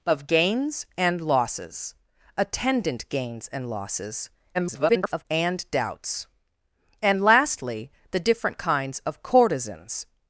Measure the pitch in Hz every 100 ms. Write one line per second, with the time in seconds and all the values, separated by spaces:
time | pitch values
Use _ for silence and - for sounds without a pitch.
0 | - 147 139 160 180 233 294 - - -
1 | 180 175 156 135 117 - 85 - - _
2 | _ _ _ - 202 - 247 262 170 120
3 | - 135 123 117 - 135 123 107 98 -
4 | 101 110 - _ _ 180 175 139 - 220
5 | 190 165 _ 160 170 180 - 139 113 78
6 | - - - _ _ _ _ _ _ _
7 | 208 196 202 233 285 - 123 110 123 _
8 | _ 185 175 226 214 - - 143 135 -
9 | - - - 254 233 143 117 82 92 -
10 | - _